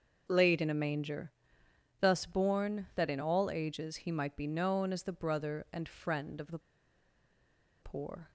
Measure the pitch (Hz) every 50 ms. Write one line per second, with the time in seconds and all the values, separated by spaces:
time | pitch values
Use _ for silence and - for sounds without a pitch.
0 | _ _ _ _ _ - 185 180 185 180 170 156 160 156 151 151 147 147 147 147
1 | 147 151 147 147 - 151 _ _ _ _ _ _ - _ _ _ _ _ _ _
2 | - 190 185 - - - - 190 190 196 196 202 202 208 208 208 190 - - -
3 | 165 151 143 139 147 156 170 185 202 185 - 165 156 156 147 - 156 156 156 -
4 | - 175 165 156 143 143 - - 147 147 156 165 180 190 190 196 190 185 185 180
5 | - - 175 - 170 160 156 151 151 151 151 151 - _ - 170 165 - - -
6 | - 175 160 147 143 156 - 147 151 151 165 160 _ _ _ _ _ _ _ _
7 | _ _ _ _ _ _ _ _ _ _ _ _ _ _ _ _ _ - - 143
8 | 143 - - 170 160 -